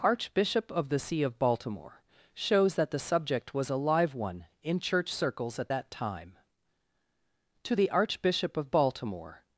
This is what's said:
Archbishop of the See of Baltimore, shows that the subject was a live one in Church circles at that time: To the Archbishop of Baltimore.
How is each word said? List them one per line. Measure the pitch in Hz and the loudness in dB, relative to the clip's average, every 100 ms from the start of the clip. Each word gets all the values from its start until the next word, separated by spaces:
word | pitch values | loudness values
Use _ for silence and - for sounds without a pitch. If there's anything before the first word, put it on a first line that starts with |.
Archbishop | 196 233 - - 202 233 - | 4 2 0 0 2 0 0
of | 170 143 | -4 0
the | 143 | -2
See | - 165 | -2 -2
of | 139 120 | -2 2
Baltimore, | 127 117 120 98 - - _ _ _ | 2 2 -2 -8 -12 -20 _ _ _
shows | - - 202 190 | -10 2 4 4
that | - 156 | 2 -2
the | 143 | -2
subject | - 170 147 127 - | 0 -2 0 -4 -2
was | 139 135 | -4 -2
a | |
live | 135 147 160 170 | -2 2 2 2
one | 131 101 87 85 _ | 0 -4 -6 -14 _
in | 151 180 | -4 -4
Church | - 180 170 | 0 -2 -2
circles | - 147 - - 123 | -2 -2 -2 -6 -6
at | 123 | -4
that | 135 - | -4 -6
time: | - 113 90 87 - _ _ _ _ _ _ _ _ _ _ _ _ | -6 -6 -6 -12 -20 _ _ _ _ _ _ _ _ _ _ _ _
To | - | -2
the | 214 196 | 2 4
Archbishop | 175 214 - 185 180 170 - | 4 2 0 0 0 -2 -4
of | 143 | 0
Baltimore. | 165 135 - 117 90 82 - _ | 4 4 2 -8 -8 -12 -18 _